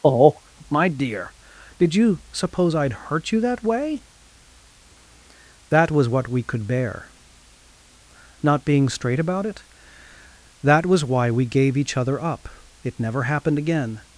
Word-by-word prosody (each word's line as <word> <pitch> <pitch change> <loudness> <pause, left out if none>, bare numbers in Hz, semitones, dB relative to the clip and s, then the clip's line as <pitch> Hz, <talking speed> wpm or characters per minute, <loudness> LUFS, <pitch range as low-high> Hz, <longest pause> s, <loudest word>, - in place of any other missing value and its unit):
"Oh, 150 +1 +6 0.3
my 150 +5 +3
dear, 135 - -4 0.5
did 175 0 +3
you 210 -6 +4
suppose 180 -2 -1
I'd 140 -5 0
hurt 155 +9 -5
you 225 0 +2
that 245 -1 -2
way?" 260 +6 -2 1.7
"That 160 +1 +5
was 145 -5 +3
what 130 0 -1
we 125 0 -2
could 110 -2 -6
bear. 125 -3 -4 1.3
Not 145 0 +2
being 140 -3 +3
straight 125 +3 -2
about 180 +4 -1
it. 215 -2 -8 1.0
That 150 +4 +5
was 180 -4 +3
why 125 -3 +1
we 125 +3 +1
gave 135 +3 +2
each 145 -2 -1
other 135 +3 -1
up. 165 -2 -6 0.3
It 125 - -8
never 120 +4 -2
happened 150 +2 0
again. 145 -9 -3
145 Hz, 145 wpm, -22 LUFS, 125-170 Hz, 1.7 s, Oh